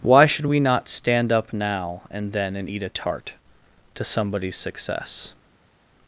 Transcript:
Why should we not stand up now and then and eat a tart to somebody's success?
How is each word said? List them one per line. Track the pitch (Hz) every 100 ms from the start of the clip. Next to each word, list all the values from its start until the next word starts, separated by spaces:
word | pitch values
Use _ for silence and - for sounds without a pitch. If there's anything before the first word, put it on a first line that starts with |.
Why | 107 131
should | 151 - 147
we | 147
not | 139 123 -
stand | - - 120 117
up | 113 110
now | 107 104 98 87 87 -
and | 104 104
then | 104 98 98
and | 98
eat | 101
a | 95
tart | - 87 71 - - _ - _ _ _
to | -
somebody's | 113 - 101 98 95
success? | - 95 - - - - - - - _ _ _ _ _ _